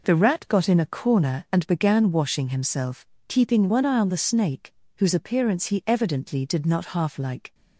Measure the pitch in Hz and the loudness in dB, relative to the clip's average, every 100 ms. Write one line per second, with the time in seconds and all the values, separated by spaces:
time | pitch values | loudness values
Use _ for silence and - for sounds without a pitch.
0 | - 165 214 320 - 202 180 175 156 - | 2 4 4 0 0 0 4 2 2 -4
1 | 240 226 139 131 - 185 - 175 202 214 | 0 2 2 -2 -2 -2 0 0 2 2
2 | 220 160 143 - 131 135 131 143 127 127 | 2 0 -2 -4 -4 -4 -4 -4 -4 -8
3 | _ - - 254 240 233 190 233 277 254 | _ -20 -4 0 2 2 2 2 0 0
4 | 196 175 - 233 190 135 - _ - _ | 0 -2 -2 0 0 -4 -12 _ -20 _
5 | 190 175 - 254 247 180 - 202 - 233 | 0 0 -2 -2 0 -2 -2 -4 0 -2
6 | 202 139 - 135 135 165 156 165 180 175 | 0 -4 -4 -6 -2 -2 0 -2 -4 -4
7 | 156 - 131 127 - _ _ | -4 -4 -8 -8 -14 _ _